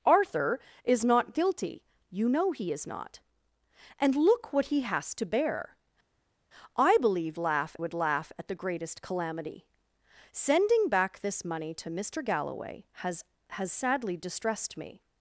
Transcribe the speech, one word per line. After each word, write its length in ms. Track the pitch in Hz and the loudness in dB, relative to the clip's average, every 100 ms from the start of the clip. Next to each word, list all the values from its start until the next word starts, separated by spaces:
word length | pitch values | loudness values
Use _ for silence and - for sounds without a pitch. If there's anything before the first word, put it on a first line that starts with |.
Arthur 540 | - 359 392 160 143 233 - - | 6 6 4 0 0 -2 -8 -6
is 220 | - 247 | 2 4
not 280 | 233 240 - | 6 4 2
guilty; 500 | 302 370 - 170 - _ _ _ | 0 0 0 -6 -8 _ _ _
you 180 | 185 226 | -2 0
know 240 | 285 381 | 2 0
he 200 | 277 180 | -2 -4
is 160 | 147 - | -6 -6
not. 320 | - - - _ _ _ _ _ _ - - | -10 -12 -16 _ _ _ _ _ _ -20 0
And 160 | 277 | 2
look 360 | 269 330 480 - | 4 4 4 2
what 160 | 277 269 | -2 2
he 140 | 285 | 0
has 320 | 233 165 - | 0 -4 -4
to 140 | - 190 | -6 -2
bear! 500 | 226 302 123 - _ _ _ _ _ _ _ _ - - | 0 0 -2 -8 _ _ _ _ _ _ _ _ -20 -6
I 220 | - 285 440 | 2 6 6
believe 400 | 240 180 160 160 | 4 2 -2 -2
laugh 360 | 170 151 151 - | 0 0 -2 -6
would 140 | 165 | -6
laugh 360 | 170 160 147 165 - | -2 0 0 -4 -14
at 80 | - | -10
the 80 | |
greatest 480 | 185 185 170 165 - | -6 -4 -4 -8 -12
calamity! 640 | - 180 165 160 151 - _ _ _ _ _ - - | -6 -4 -2 -4 -8 -12 _ _ _ _ _ -20 -16
Sending 580 | - - 311 415 466 392 | -6 2 4 6 4 4
back 320 | 196 190 - | 2 0 -2
this 240 | 202 - | -6 -6
money 300 | 175 160 156 | -6 -6 -6
to 160 | 165 170 | -8 -8
Mister 320 | 170 - 320 | -6 -6 -6
Galloway 600 | 247 165 147 135 - - _ | -2 -2 -2 -6 -10 -12 _
has 320 | - 180 170 - _ _ | -8 -6 -6 -14 _ _
has 220 | - 190 | -8 -8
sadly 460 | - 247 262 226 175 | -4 -2 -2 -2 -6
distressed 600 | 180 - 226 214 - - | -8 -4 -4 -4 -8 -10
me." 240 | 151 - _ _ | -12 -14 _ _